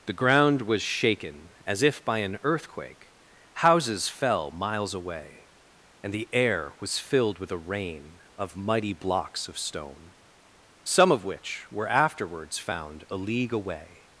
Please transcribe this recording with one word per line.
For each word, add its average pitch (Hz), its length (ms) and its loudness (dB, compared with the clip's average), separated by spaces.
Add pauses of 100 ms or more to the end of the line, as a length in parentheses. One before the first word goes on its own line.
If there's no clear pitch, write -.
The 101 60 -4
ground 135 500 6
was 104 180 2
shaken 85 680 -2 (140)
as 101 180 0
if 147 200 2
by 113 160 0
an 101 220 -4
earthquake, - 720 -6 (420)
houses 143 540 4
fell 98 400 0
miles 98 460 -4
away, 80 560 -10 (500)
and 101 100 -6
the 110 220 -6
air 104 460 0
was - 180 -6
filled 113 400 2
with 92 140 -8
a 92 60 -4
rain 85 640 -6 (140)
of 98 200 -6
mighty 104 380 0
blocks - 540 -2
of 85 120 -10
stone, 78 560 -10 (680)
some 185 280 6
of 117 120 2
which - 460 -8
were 104 180 -4
afterwards 101 720 0
found 80 540 -6
a 101 40 -4
league 113 380 -2
away. 90 560 -8 (100)